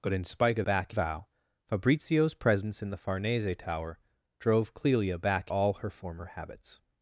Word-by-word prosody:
But 100 - -2
in 95 -1 -1
spite 115 +5 +2
of 105 - -1
back 95 -2 0
vow, 80 -1 -3 0.4
Fabrizio's 155 - +3
presence 105 -2 +1
in 100 - -5
the 100 - -6
Farnese 100 0 -2
Tower 80 -1 -7 0.4
drove 110 0 +2
Clelia 105 -11 +1
back 95 +1 -1
all 100 +1 +2
her 115 -4 -7
former 85 -3 -11
habits. - - -14
100 Hz, 160 wpm, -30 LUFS, 95-115 Hz, 0.4 s, Fabrizio's